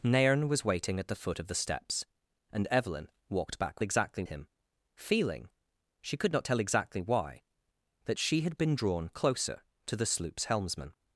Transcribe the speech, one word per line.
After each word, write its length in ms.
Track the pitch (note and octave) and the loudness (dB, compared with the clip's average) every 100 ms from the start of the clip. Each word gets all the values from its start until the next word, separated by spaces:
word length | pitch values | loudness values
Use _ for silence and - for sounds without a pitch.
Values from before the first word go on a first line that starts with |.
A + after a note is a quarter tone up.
Nairn 440 | B2 C3 C3+ C#3 D3 | 6 6 6 4 2
was 180 | D3 | 2
waiting 340 | G#2+ F2+ - F#2+ | 2 0 0 -2
at 100 | F#2+ | -4
the 60 | |
foot 240 | - - E2+ | -4 -2 -4
of 60 | |
the 100 | E2 | -4
steps, 500 | - - D2+ - - - _ _ _ _ | -4 -2 -4 -4 -6 -6 _ _ _ _
and 140 | G#2+ G2+ | -2 2
Evelyn 420 | B2 A2+ D2 D#2 _ _ | 2 0 -8 -10 _ _
walked 300 | F#2+ D#2+ - | -2 -2 -2
back 240 | F#2 - | -4 -2
exactly 420 | G#2 A2+ G2+ - | 0 0 0 -4
him, 240 | F2+ D2 C#2+ _ _ _ _ | -6 -8 -12 _ _ _ _
feeling, 560 | _ - A3 C#3+ C2 - _ _ _ _ _ | _ 0 2 2 -4 -12 _ _ _ _ _
she 160 | - C#3+ | -8 -2
could 160 | G3 | 0
not 100 | D#3 | 0
tell 160 | - B2 | 2 0
exactly 420 | G2+ A2+ - G2 | 2 0 0 -6
why, 420 | F#2 A#2+ D2+ B1 _ _ _ _ _ _ | 0 0 0 -12 _ _ _ _ _ _
that 140 | - A2+ | -6 -2
she 220 | - D#3+ | 2 2
had 160 | E3 D#3+ | 0 0
been 180 | D#3 | 0
drawn 340 | D3 G#2 F2 E2 | 2 2 0 -2
closer 540 | - C#3+ B2+ - - _ _ - | 0 2 2 -4 -8 _ _ -8
to 80 | |
the 120 | G#2+ A2+ | -2 0
sloop's 380 | - E2 - | 0 -4 -6
helmsman. 520 | - A2 F#2 - C#2 _ _ | -2 0 0 -6 -10 _ _